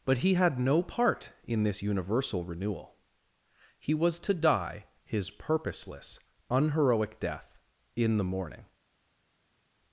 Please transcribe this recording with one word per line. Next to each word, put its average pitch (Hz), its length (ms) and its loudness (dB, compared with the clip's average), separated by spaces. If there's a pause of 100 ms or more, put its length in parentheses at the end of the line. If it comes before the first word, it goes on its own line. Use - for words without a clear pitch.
But 131 140 2
he 185 140 2
had 175 260 2
no 135 220 4
part - 520 -2 (120)
in 113 180 2
this 104 200 0
universal 101 640 0
renewal 87 520 -6 (840)
he 156 120 0
was 160 260 0
to - 140 0
die 98 520 0 (180)
his 101 260 -2
purposeless - 920 -4 (300)
unheroic 131 720 2
death 80 400 -6 (360)
in 113 220 2
the 101 60 2
morning. 92 440 -6 (1200)